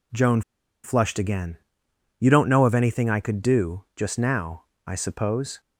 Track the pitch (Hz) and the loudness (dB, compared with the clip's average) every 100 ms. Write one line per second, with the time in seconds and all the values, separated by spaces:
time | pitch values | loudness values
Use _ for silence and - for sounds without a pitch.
0 | _ 117 123 117 - _ _ _ - 123 | _ 0 2 2 -2 _ _ _ -2 0
1 | 110 - 98 98 87 82 _ _ _ _ | 0 -2 -4 -4 -6 -12 _ _ _ _
2 | _ _ 127 147 127 131 127 120 120 117 | _ _ 4 4 4 4 4 4 0 0
3 | 117 107 107 104 117 127 85 92 _ - | -2 -2 -2 -4 0 0 0 -6 _ -8
4 | 104 - 123 127 82 82 _ _ - 92 | -6 -2 -2 -2 -6 -14 _ _ -10 -8
5 | - - 104 113 135 - _ | -8 -4 -4 -2 -6 -12 _